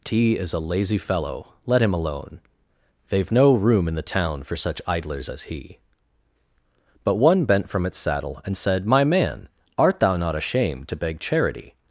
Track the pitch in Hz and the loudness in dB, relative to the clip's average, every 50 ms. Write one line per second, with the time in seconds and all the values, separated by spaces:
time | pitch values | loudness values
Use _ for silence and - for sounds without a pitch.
0 | _ - 110 110 117 113 110 - 90 87 - 82 80 80 87 95 101 92 107 98 | _ 0 0 2 2 2 2 0 -2 -4 -4 -4 -2 -2 -2 -2 0 0 -2 -2
1 | - - 95 85 76 71 67 67 - _ _ _ _ 123 123 123 117 104 92 85 | -2 -2 -2 -2 -2 -4 -8 -10 -12 _ _ _ _ 0 2 2 2 2 2 0
2 | 82 76 73 69 - - - - _ _ _ _ _ _ _ _ _ _ _ _ | -2 -2 -4 -6 -10 -12 -16 -20 _ _ _ _ _ _ _ _ _ _ _ _
3 | _ _ - 98 92 - 110 120 139 139 131 107 95 117 117 98 87 85 80 80 | _ _ -2 -2 0 2 4 6 6 6 6 6 4 4 4 4 2 0 -2 -4
4 | - - - 95 87 82 76 69 71 - 85 80 - 90 80 - - - 87 85 | -6 -2 -2 0 0 0 -4 -6 -6 -6 -6 -4 -4 -4 -4 -4 -4 -4 -4 -4
5 | 80 76 73 69 65 - 64 64 - - - 71 - - - _ _ _ _ _ | -4 -6 -8 -8 -8 -10 -10 -12 -10 -10 -10 -10 -10 -14 -20 _ _ _ _ _
6 | _ _ _ _ _ _ _ _ _ _ _ _ _ _ _ _ _ _ _ _ | _ _ _ _ _ _ _ _ _ _ _ _ _ _ _ _ _ _ _ _
7 | _ 107 95 107 123 156 185 190 151 104 101 101 98 - - 95 87 90 - - | _ 0 2 6 6 6 6 4 4 2 2 2 2 -2 -4 -2 -2 -2 -4 -4
8 | - 82 73 73 73 67 69 - - 98 98 - - 101 95 95 95 104 127 139 | -2 -2 -2 -2 -4 -8 -10 -8 -6 -4 -4 -2 0 0 0 0 2 2 4 4
9 | 139 147 170 190 143 80 60 - - - _ _ _ _ _ - 135 180 190 - | 4 4 2 2 0 0 -4 -8 -14 -20 _ _ _ _ _ 2 2 2 4 2
10 | - 95 92 87 85 85 78 76 - - - 127 120 85 69 65 67 - 80 78 | 2 2 2 0 0 -2 -2 -2 -4 -2 0 0 0 0 -2 -6 -8 -10 -6 -4
11 | 85 82 80 78 - - 151 165 127 78 - 57 - 60 _ _ _ _ | -4 -6 -6 -6 -6 -4 -2 0 0 -2 -4 -6 -16 -18 _ _ _ _